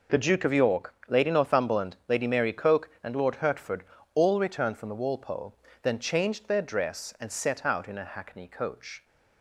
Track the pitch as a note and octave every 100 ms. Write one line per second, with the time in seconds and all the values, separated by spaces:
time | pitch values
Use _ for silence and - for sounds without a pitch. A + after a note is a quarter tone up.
0 | _ C#3+ C3 F#3 D3 C#3 B2 F2+ - _
1 | - B2 C#3+ E3 C3+ C3+ B2 G#2+ F#2 -
2 | - A#2+ A#2+ B2 A2+ A2 D#3 D#3 - _
3 | B2 C3 C3+ B2+ D#3 C#3 - F#2+ - -
4 | _ D3+ F3 G3+ F#3+ - A#2+ G#2+ G#2+ G#2+
5 | C3 B2+ - - G2+ _ - - B2+ A#2
6 | - E3 G3 G#3+ - G#3 F#3 G#2+ E2 -
7 | - - A2 - C#3+ B2+ D3 F#2+ G2 G2+
8 | F2+ G#2 - F#2+ F2+ - A2+ B1 - -
9 | _ _ _ _